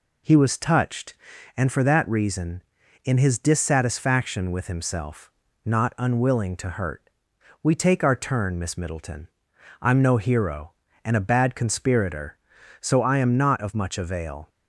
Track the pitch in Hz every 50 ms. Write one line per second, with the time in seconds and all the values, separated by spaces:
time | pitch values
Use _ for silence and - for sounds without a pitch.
0 | _ _ _ _ _ - 156 151 139 127 - - - - 170 143 95 - - -
1 | - - - _ - - - - - - _ - 131 131 - 143 127 135 151 165
2 | 131 - 113 110 104 101 92 95 87 85 85 90 _ _ _ _ _ _ _ _
3 | _ 135 131 127 135 143 123 - - 147 156 147 - - 151 135 120 120 - -
4 | - 131 127 127 120 - - 104 92 92 90 90 - - 90 85 85 - - 85
5 | 76 73 - - - _ _ _ _ _ _ _ _ 110 113 113 117 120 - -
6 | 123 127 123 117 120 131 131 117 101 92 90 - - 92 82 - 95 80 62 -
7 | _ _ _ _ _ _ _ _ _ - - _ - 156 160 - - 180 185 180
8 | - 143 127 - - - 135 120 101 92 90 85 85 85 - - 87 80 82 80
9 | - - 76 76 80 - _ _ _ _ _ _ - - - _ - 120 127 135
10 | 131 127 127 113 92 127 123 117 104 85 73 76 76 82 _ _ _ _ _ _
11 | _ 110 117 110 95 - 123 123 127 131 - - 120 110 - - _ 131 127 117
12 | 101 87 76 73 73 73 - _ _ _ _ _ - - - _ - - 135 127
13 | 113 123 135 139 127 123 120 127 143 143 135 - 104 104 - 110 95 90 - -
14 | 90 82 92 87 82 78 71 73 76 _ _ _ _